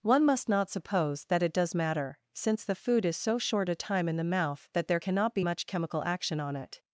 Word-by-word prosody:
One 260 Hz, +7 st, +6 dB
must 270 Hz, -5 st, +3 dB
not 200 Hz, -2 st, +3 dB
suppose 165 Hz, -7 st, -1 dB
that 175 Hz, -1 st, +2 dB
it 170 Hz, -2 st, +1 dB
does 175 Hz, 0 st, +1 dB
matter, 155 Hz, -4 st, -1 dB
since 220 Hz, -, -1 dB
the 195 Hz, -, -1 dB
food 230 Hz, +1 st, +2 dB
is 165 Hz, -2 st, +1 dB
so 225 Hz, +1 st, +1 dB
short 205 Hz, -6 st, 0 dB
a 175 Hz, -, +1 dB
time 185 Hz, -1 st, -1 dB
in 160 Hz, -, -1 dB
the 165 Hz, -, -1 dB
mouth 165 Hz, -5 st, -1 dB
that 170 Hz, -1 st, 0 dB
there 175 Hz, -2 st, +3 dB
cannot 195 Hz, +6 st, 0 dB
be 195 Hz, -, +1 dB
much 175 Hz, -1 st, -1 dB
chemical 165 Hz, -4 st, -3 dB
action 175 Hz, -3 st, -1 dB
on 140 Hz, -1 st, -4 dB
it. 135 Hz, -, -10 dB
175 Hz, 240 wpm, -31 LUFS, 165-200 Hz, -, One